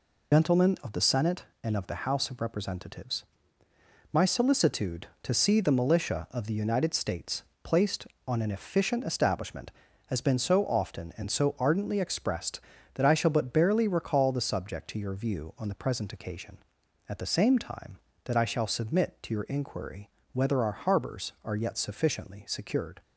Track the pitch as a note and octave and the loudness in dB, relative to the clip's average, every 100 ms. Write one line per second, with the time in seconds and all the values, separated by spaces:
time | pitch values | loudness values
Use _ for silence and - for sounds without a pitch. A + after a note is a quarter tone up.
0 | _ _ _ D3+ D#3+ F3 F#3 F#3 - F#2+ | _ _ _ 4 6 6 6 2 -4 0
1 | - C3+ D#3+ F3+ - _ A2+ G#2+ F#2 - | 2 2 0 -2 -10 _ -2 -2 -2 -6
2 | - C3+ - B2 A2+ G#2 G2 F#2 F#2+ - | -2 -2 -2 -4 -4 -4 -4 -6 -8 -14
3 | - - - _ _ _ _ _ _ _ | -12 -12 -14 _ _ _ _ _ _ _
4 | _ D3+ F#3 - B3 C4+ D3 - G2 E2+ | _ 2 2 4 2 4 4 2 -4 -4
5 | - _ - A#2+ - G#3+ F#3 C3 B2+ E3 | -12 _ -4 0 4 4 4 2 4 2
6 | - E2 - B2 G#2+ G#2+ G#2+ A#2 D#3+ - | 2 -4 -2 -6 -2 -2 0 0 0 -2
7 | - F2+ - - - _ - E3 G3+ - | -4 -4 -6 -10 -10 _ 0 2 2 -2
8 | - _ - A#2 A2 G2 - G3 G3 A#3+ | -12 _ -4 -2 0 -4 -2 0 0 -2
9 | B3+ - A2 - - - - _ _ _ | -4 0 2 2 -6 -10 -14 _ _ _
10 | _ C3 - B2+ - F#3 G3+ A#2 F2+ - | _ 0 2 0 4 2 4 0 0 -6
11 | E2+ - A2+ - C#3+ - C3 F3 G3+ G#3 | -10 -8 -6 0 0 2 2 2 0 -2
12 | F3+ - - F2 - - - - _ - | -2 -4 -4 -4 -6 -10 -18 -20 _ 2
13 | C3+ D#3 E3 D3 B2+ D#3 F3 G#3+ A3 F3 | 4 4 4 2 2 2 4 2 2 0
14 | - C#3+ C3+ B2+ - G2+ F#2 E2 - A2 | 2 2 2 0 -2 -4 -4 -8 -6 -6
15 | G2+ F#2+ A2+ F2+ D#2+ - G#2+ G2+ C3 B2+ | -4 -4 -2 -4 -6 -8 -8 -4 -2 -2
16 | G2+ G2 - F2 - - _ _ _ _ | -6 -8 -10 -10 -12 -18 _ _ _ _
17 | - G2+ F#2 - A3+ C4 - - - - | -10 -8 -2 2 4 4 0 -10 -12 -18
18 | _ _ - A#2 A2+ B2+ A2 - A2 E3 | _ _ 0 0 2 0 -2 -2 0 0
19 | D#3 _ - G#2+ - C#3 - - D2+ F#2 | 0 _ -4 -4 -2 -4 -4 -8 -8 -10
20 | G#2 _ _ B2 C3 C3+ A2 G2+ - F#3 | -16 _ _ -2 0 2 0 0 2 2
21 | A#2+ G#2 - _ - G#2+ A2+ - - - | 0 -10 -12 _ -6 -2 -2 -4 -8 0
22 | D#3 - G2 G2 - - - C#3+ E2 F#2+ | 0 0 -10 -16 -10 -10 -4 -4 -4 -12
23 | _ | _